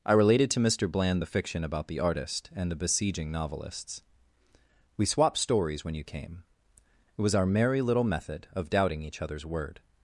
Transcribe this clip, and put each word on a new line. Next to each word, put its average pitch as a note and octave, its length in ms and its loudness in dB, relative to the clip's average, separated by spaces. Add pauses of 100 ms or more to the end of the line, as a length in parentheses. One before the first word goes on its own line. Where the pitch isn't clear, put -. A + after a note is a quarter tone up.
I G#2+ 100 4
related A2 380 6
to - 80 0
Mister A2+ 280 2
Bland F#2 360 2
the - 40 -2
fiction - 360 -4
about D#2 280 -4
the D#2 100 -4
artist D2+ 560 -2
and F2+ 160 -2
the E2+ 40 -4
besieging E2 580 -4
novelists. - 680 -8 (960)
We G#2+ 100 0
swapped D3 320 2
stories D#2+ 460 0
when D#2+ 120 -6
you D2+ 100 -8
came - 380 -12 (760)
it - 40 -4
was G#2 140 2
our F#2+ 100 4
merry A#2 360 4
little A#2+ 240 2
method D#2 480 -4
of F2+ 160 -4
doubting F2+ 340 2
each D#2 180 -10
other's D2+ 240 -8
word. D#2+ 360 -6 (220)